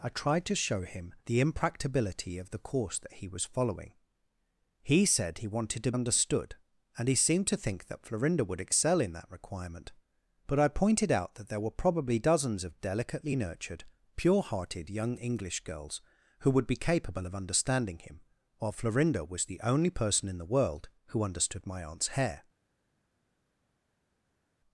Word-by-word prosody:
I 120 - -3
tried 150 +7 0
to 205 - 0
show 110 - +1
him 90 0 -11
the 120 +1 +2
impracticability 130 - -1
of 90 +1 -13
the 110 - -8
course 115 -7 -3
that - - -9
he 100 - -12
was 90 -1 -3
following. 125 -6 -3 0.9
He 165 +9 +5
said 85 - +4
he 105 +1 -8
wanted 115 0 -3
to 130 - +1
understood, 120 -3 +2 0.4
and 120 - -3
he 135 0 +3
seemed 170 - +5
to 205 - +3
think 95 - -6
that - - -12
Florinda 140 +5 +1
would 90 0 -6
excel 165 - +5
in 95 - -3
that 85 +4 -14
requirement, 90 -1 -12 0.6
but 140 - 0
I 145 0 +6
pointed 215 +2 +3
out 90 -1 0
that 105 - -16
there 105 - -4
were 110 +1 -5
probably 160 -10 +2
dozens 130 - +2
of 90 -1 -12
delicately 120 +8 -3
nurtured, 100 -11 -6 0.3
pure 195 +3 +4
hearted 90 - -7
young 110 +4 -4
English 115 -7 -4
girls 75 -1 -9 0.4
who 140 - +4
would 135 -1 +3
be 130 +6 -1
capable 95 - -2
of 90 +2 -9
understanding 95 +1 +1
him, 80 0 -20 0.4
while 110 -2 -3
Florinda 140 +10 +1
was 90 -1 -1
the 95 - -11
only 140 +10 +3
person 100 - +1
in 90 - -8
the 85 +6 -11
world 120 - +1 0.2
who 110 - -1
understood 90 0 -1
my 95 -3 -8
aunt's 80 +1 -2
hair. - - -2
110 Hz, 170 wpm, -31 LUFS, 90-135 Hz, 0.9 s, I